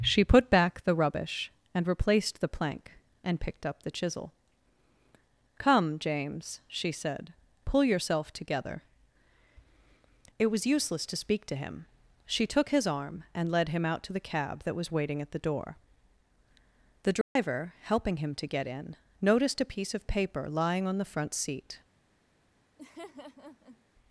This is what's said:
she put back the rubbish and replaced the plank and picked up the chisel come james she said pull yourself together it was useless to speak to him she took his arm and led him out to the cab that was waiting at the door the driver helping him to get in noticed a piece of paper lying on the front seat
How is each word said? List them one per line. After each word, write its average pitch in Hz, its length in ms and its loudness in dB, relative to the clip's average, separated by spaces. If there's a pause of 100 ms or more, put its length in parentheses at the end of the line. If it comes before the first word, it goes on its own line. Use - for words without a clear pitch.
she - 200 4
put 254 280 8
back 175 360 4
the 180 80 4
rubbish - 580 -2 (220)
and 175 120 0
replaced 196 540 2
the 165 80 0
plank - 440 -6 (300)
and 175 200 -2
picked - 260 -6
up 143 160 -4
the 165 80 -6
chisel - 420 -6 (1300)
come 175 400 4
james 147 720 -4
she - 240 -4
said - 420 -6 (300)
pull 277 200 4
yourself 175 480 0
together - 520 -6 (1500)
it 220 80 2
was 220 220 0
useless 277 380 0
to 180 100 -8
speak - 300 -2
to - 80 -6
him 139 320 -10 (400)
she - 180 0
took 294 240 2
his 277 160 2
arm 156 380 -4 (100)
and 170 180 0
led 170 180 2
him 170 180 0
out 160 160 -2
to - 100 -12
the 190 60 -4
cab 147 460 -6
that 127 100 -2
was 170 160 -4
waiting 147 280 -2
at 147 120 -8
the 160 80 -6
door 151 380 -4 (1200)
the 196 120 0
driver 175 680 -2
helping 202 360 0
him 147 180 -4
to 147 120 -8
get 139 200 -2
in 151 300 -10 (220)
noticed 240 420 4
a 254 100 -2
piece 196 240 -6
of 202 100 -8
paper 190 420 -2
lying 170 400 0
on 190 120 -2
the 196 60 -2
front - 280 -4
seat - 460 -6 (2250)